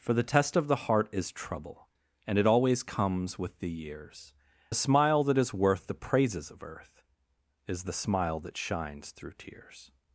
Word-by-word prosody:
For 120 Hz, -, 0 dB
the 120 Hz, 0 st, +2 dB
test 145 Hz, +3 st, +2 dB
of 170 Hz, -4 st, +3 dB
the 140 Hz, -2 st, 0 dB
heart 110 Hz, -1 st, +3 dB
is 95 Hz, -4 st, -4 dB
trouble, -, -, -11 dB, 0.4 s
And 100 Hz, -, +1 dB
it 105 Hz, -, +4 dB
always 125 Hz, +3 st, +5 dB
comes 95 Hz, -6 st, -3 dB
with 90 Hz, -1 st, -8 dB
the 90 Hz, -, -5 dB
years, 75 Hz, -3 st, -12 dB, 0.4 s
The 115 Hz, -, -6 dB
smile 145 Hz, +5 st, +5 dB
that 140 Hz, -1 st, +2 dB
is 125 Hz, -5 st, +1 dB
worth 95 Hz, 0 st, +2 dB
the -, -, -6 dB
praises 125 Hz, -, 0 dB
of -, -, -21 dB
earth, -, -, -16 dB, 0.7 s
Is 90 Hz, -2 st, -6 dB
the 90 Hz, -, -6 dB
smile 90 Hz, -6 st, -1 dB
that -, -, -11 dB
shines 75 Hz, -3 st, -6 dB
through -, -, -15 dB
tears. -, -, -18 dB
105 Hz, 185 wpm, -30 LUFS, 90-130 Hz, 0.7 s, always